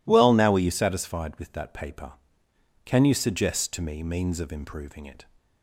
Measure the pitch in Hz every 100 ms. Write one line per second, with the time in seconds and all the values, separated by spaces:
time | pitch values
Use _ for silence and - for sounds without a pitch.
0 | - 226 123 113 107 98 90 - 101 92
1 | - 87 80 - 85 78 - - 73 -
2 | 67 - _ _ _ _ _ _ - 127
3 | 143 131 123 92 92 - - - 80 76
4 | 82 87 90 85 80 76 73 80 73 -
5 | 71 65 - _ _ _